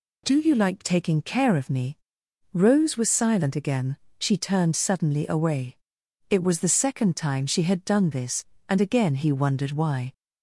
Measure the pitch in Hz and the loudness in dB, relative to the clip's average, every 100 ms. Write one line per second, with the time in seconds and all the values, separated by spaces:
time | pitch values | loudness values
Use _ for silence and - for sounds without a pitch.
0 | _ _ - 277 311 254 196 190 - 180 | _ _ 0 2 2 2 2 0 -2 -2
1 | 175 156 - 233 269 160 - 131 127 - | 2 -2 0 0 2 2 0 -4 -4 -8
2 | _ _ _ _ _ 170 202 285 311 - | _ _ _ _ _ 2 4 4 2 0
3 | 220 - 226 220 143 147 143 135 127 139 | -2 0 2 2 0 -2 -4 -2 -4 -6
4 | - _ - 196 - 196 170 156 - 185 | -12 _ -2 -2 0 0 2 0 -2 0
5 | 160 147 - 165 165 143 127 - _ _ | 0 -2 -2 -2 0 -2 -6 -14 _ _
6 | _ _ _ 196 180 170 180 - 277 - | _ _ _ 0 2 0 0 0 -2 0
7 | 208 - 151 135 139 - 165 190 - 208 | 0 0 -2 -2 -2 -2 0 -2 0 0
8 | 180 131 123 - - - - 190 202 247 | 0 -2 -6 -8 -10 -20 -4 -2 2 2
9 | 190 135 156 135 143 135 139 143 160 135 | 0 0 0 0 0 0 -4 -2 -2 -2
10 | 127 _ _ _ | -6 _ _ _